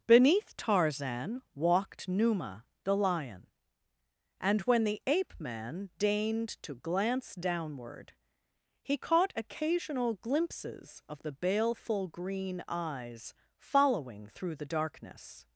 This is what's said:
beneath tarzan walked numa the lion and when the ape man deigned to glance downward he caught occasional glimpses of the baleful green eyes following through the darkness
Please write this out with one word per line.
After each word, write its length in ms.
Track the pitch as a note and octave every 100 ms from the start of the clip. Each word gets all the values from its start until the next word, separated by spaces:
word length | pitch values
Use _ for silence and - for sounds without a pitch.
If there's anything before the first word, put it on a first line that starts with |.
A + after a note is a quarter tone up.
| -
beneath 500 | A#3 B3+ F#4+ - -
tarzan 840 | - G3 D#3 C#3+ C#3 A#2+ D3 B3 _
walked 560 | C#3 E3 F3 G3 - -
numa 560 | F#3 A3+ G3+ A#2 G2+ - _
the 100 | -
lion 500 | G3+ G3 F3 C3+ F#2 - _ _ _ _ _ _ _ _ _
and 200 | F#3+ G#3
when 220 | A3 A#3
the 160 | A3 G#3
ape 280 | - F4 F#4+ -
man 540 | C#3 A2+ A2+ E3+ G3 _
deigned 580 | G#3 G#3 G#3+ A3+ A3+ -
to 120 | -
glance 600 | B2+ E3 F3+ A3 B3+ -
downward 800 | - F3+ F3 D#3 C#3 A#2 G#2 - _ _ _ _ _ _ _
he 140 | - C#4+
caught 340 | - E4 F#4+
occasional 800 | - - - D#4 E4+ - C4+ A#3+
glimpses 880 | G#3 A3+ C#4+ E4+ - C3+ - - - -
of 140 | D3+
the 100 | D#3
baleful 760 | C#3 F3+ G#3 A#3 A#3 - G#3 F#3
green 560 | - F3+ G3 F#3+ F#3 -
eyes 680 | F3 E3+ C3+ A#2+ A#2 - _ _ _
following 680 | - C#4 C#4 G3+ B2+ G#2
through 300 | G#2 - F3+
the 100 | D3+
darkness 800 | C#3+ D#3+ D#3 - F#2+ - - - -